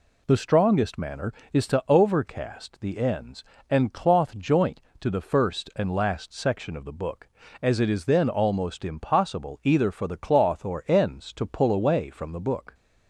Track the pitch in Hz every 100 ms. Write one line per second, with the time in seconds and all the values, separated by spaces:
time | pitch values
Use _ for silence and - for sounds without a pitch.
0 | _ _ - 135 - 156 208 185 107 -
1 | 76 69 104 - - 143 - 131 - 151
2 | 208 175 - - 80 - - _ 98 95
3 | 127 87 62 - _ - _ 135 123 -
4 | 170 175 156 104 90 156 185 - _ _
5 | 123 95 - 143 110 - - - 98 92
6 | 104 87 - - 135 120 - 78 71 78
7 | 90 - - _ - - 127 117 113 104
8 | - 160 143 101 107 98 90 - 90 80
9 | - 160 190 90 71 73 135 156 107 -
10 | 92 87 - 147 95 82 101 87 - 180
11 | 127 67 - - - - 131 98 117 160
12 | 71 - 78 85 110 117 - _ _ _